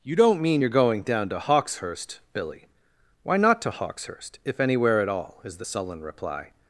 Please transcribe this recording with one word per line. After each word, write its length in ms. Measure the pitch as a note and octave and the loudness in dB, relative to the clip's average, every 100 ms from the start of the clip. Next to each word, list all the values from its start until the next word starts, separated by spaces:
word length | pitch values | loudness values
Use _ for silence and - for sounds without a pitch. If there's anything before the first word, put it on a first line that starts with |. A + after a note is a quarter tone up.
"You 120 | C3 | -2
don't 260 | E3+ A#3 F#3 | 4 4 4
mean 200 | D#3+ D3+ | 2 2
you're 100 | B2+ | 4
going 340 | C3 B2 A2 | 4 4 2
down 260 | G2 A2+ G2 | -2 -2 -2
to 100 | F2+ | -6
Hawkshurst, 800 | - D3 - - F2+ E2 - - _ | 2 2 2 -8 -8 -10 -14 -18 _
Billy?" 360 | - D#2+ - _ _ _ _ _ _ | -8 -8 -10 _ _ _ _ _ _
"Why 120 | - F#3+ | -2 2
not 240 | G#3+ A3+ | 4 2
to 80 | B2 | -2
Hawkshurst, 680 | - F2+ - - - - - | -6 -8 -8 -14 -14 -18 -10
if 160 | - - | -8 -2
anywhere 400 | C3 B2+ A#2 G#2+ | 0 4 4 4
at 80 | G2+ | 2
all?" 320 | F#2+ D2+ - | -2 -6 -14
is 140 | - E2+ | -14 -12
the 80 | |
sullen 380 | - G#2 F#2 D#2+ | -8 -6 -6 -8
reply. 500 | D#2 - F2 D2 D2 _ | -12 -8 -8 -8 -12 _